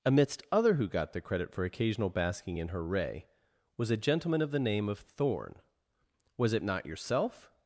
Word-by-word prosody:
Amidst 140 +2 +5
other 220 +2 +6
who 120 -9 +1
got - - -2
the - - -5
credit - - -3
for 95 - -2
occasional 105 +2 0
basking 90 0 -2
in 85 0 -4
her 85 -1 -4
ray, 95 +4 -2 0.5
was 120 -1 -2
a 115 - +4
gentleman 160 +7 +2
of 155 -1 +1
the 145 - +1
name 105 -5 +1
of 105 -1 -3
Thorn. 115 +6 -2 0.8
Was 115 -2 +3
it 110 - +2
not 95 -3 -2
yourself?" - - -2
110 Hz, 190 wpm, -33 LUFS, 95-140 Hz, 0.8 s, other